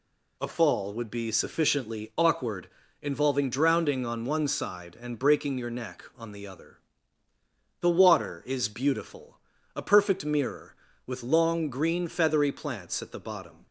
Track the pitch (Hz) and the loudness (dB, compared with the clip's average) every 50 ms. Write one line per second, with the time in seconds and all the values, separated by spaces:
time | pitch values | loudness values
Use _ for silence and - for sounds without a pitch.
0 | _ _ _ _ _ _ _ _ 135 - - - 165 151 127 107 95 101 101 117 | _ _ _ _ _ _ _ _ -8 -6 2 2 4 4 4 2 -2 -4 -4 -6
1 | 120 107 113 117 113 113 104 - - - - - 156 - - 143 120 110 113 107 | -6 -4 -4 -4 -2 0 0 -2 -2 -2 0 0 0 2 0 -2 -2 -4 -8 -8
2 | 107 - _ - 170 165 160 - 131 117 104 92 90 - _ _ _ _ _ _ | -8 -6 _ 2 2 2 2 2 -4 -4 -4 -6 -10 -14 _ _ _ _ _ _
3 | - 143 143 131 147 147 127 139 143 131 117 131 156 165 165 170 170 147 139 131 | -6 -6 0 2 2 4 4 2 0 0 0 2 4 4 4 4 2 2 0 0
4 | 123 120 117 113 113 127 151 156 151 135 - - 127 104 92 87 87 87 - - | -2 -4 -4 -4 -2 -2 0 0 0 -2 -2 -4 -4 -6 -6 -10 -12 -14 -14 -12
5 | 120 123 120 110 127 139 151 147 - 143 135 127 120 120 117 123 117 95 87 - | -10 -10 -6 0 4 4 4 4 2 -4 -4 -4 -4 -4 -4 -6 -6 -8 -10 -14
6 | - - _ - 113 110 101 101 101 98 95 82 76 76 - _ _ _ _ _ | -18 -20 _ -14 -14 -12 -10 -10 -10 -10 -12 -14 -16 -20 -20 _ _ _ _ _
7 | _ _ _ _ _ _ _ _ _ _ _ _ _ _ _ _ - 175 170 170 | _ _ _ _ _ _ _ _ _ _ _ _ _ _ _ _ 0 2 6 8
8 | 190 180 170 131 107 95 87 82 - 120 135 127 110 107 101 107 131 143 127 107 | 8 8 8 6 4 -4 -8 -10 -6 -4 -4 -2 -2 -6 -4 0 0 0 0 0
9 | 95 - - 87 - - - _ _ _ _ _ _ _ _ 131 - - 202 208 | -6 -10 -14 -16 -16 -18 -20 _ _ _ _ _ _ _ _ -10 0 6 6 6
10 | 202 - 190 190 - 151 151 147 135 113 95 80 82 - - _ _ _ _ _ | 6 4 -2 -2 0 0 0 0 0 0 -4 -8 -12 -18 -20 _ _ _ _ _
11 | _ - 127 - 117 123 151 165 165 165 165 170 160 143 117 131 156 165 170 175 | _ -8 -6 -6 0 2 4 4 4 4 2 0 -2 -2 -2 -2 0 0 0 0
12 | 180 165 - - 170 151 151 151 147 143 135 - - 147 123 101 87 - - - | -2 -4 0 0 2 2 4 2 2 2 0 -4 -6 -6 -6 -6 -6 -6 -6 -6
13 | 110 - - 107 - 113 107 101 92 82 78 78 - _ | -6 -6 -10 -10 -8 -8 -8 -8 -10 -12 -18 -20 -20 _